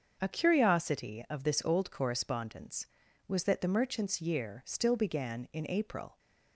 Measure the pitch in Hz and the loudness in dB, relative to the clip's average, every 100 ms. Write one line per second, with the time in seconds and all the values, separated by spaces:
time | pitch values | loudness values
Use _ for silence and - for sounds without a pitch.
0 | _ _ 190 - 339 320 220 170 - 143 | _ _ -6 2 4 6 6 4 2 -4
1 | 117 110 - 143 139 151 - 170 190 - | -4 -10 -8 -2 0 2 2 0 0 -2
2 | 127 123 - 123 110 - - - - _ | -2 -2 -2 -4 -4 -10 -10 -10 -12 _
3 | _ _ - 180 - 190 180 202 254 - | _ _ -4 -2 0 2 2 2 0 -2
4 | 202 - 165 156 110 107 - - 233 240 | -4 -2 0 -2 -2 -10 -10 0 2 2
5 | 214 147 123 117 123 156 151 190 214 - | 0 0 -4 -6 -6 -6 -2 -2 -2 -8
6 | - _ _ _ _ | -10 _ _ _ _